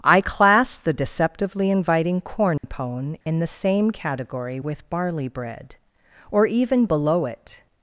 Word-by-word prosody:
I 180 +2 +7
class 205 +5 +5
the 160 - -2
deceptively 175 +7 0
inviting 180 -2 +1
corn 180 -7 -2
pone 130 +3 -7
in 160 0 -4
the 170 - -1
same 200 +5 +1
category 130 - -6
with 150 +3 -9
barley 170 -5 -4
bread, 120 -2 -12 0.6
or 210 +1 +5
even 245 +2 +2
below 155 -1 +1
it. - - -13
165 Hz, 140 wpm, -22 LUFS, 145-195 Hz, 0.6 s, I